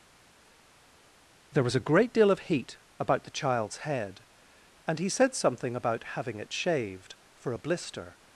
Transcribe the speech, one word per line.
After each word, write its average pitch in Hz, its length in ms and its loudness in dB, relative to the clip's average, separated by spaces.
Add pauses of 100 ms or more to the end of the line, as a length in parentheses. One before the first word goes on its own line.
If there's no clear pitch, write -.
(1500)
There 147 100 4
was 120 120 2
a 131 40 4
great 180 340 4
deal 214 180 6
of 185 80 2
heat - 380 -2 (220)
about 135 260 0
the - 40 -16
child's 120 480 -2
head, 113 440 -6 (680)
and 160 100 -2
he 175 100 -2
said 254 280 2
something 127 400 0
about 117 280 -2 (120)
having 120 240 -6
it - 120 -10
shaved 107 640 -2 (240)
for 127 160 -6
a 113 60 -6
blister. 113 580 -8 (200)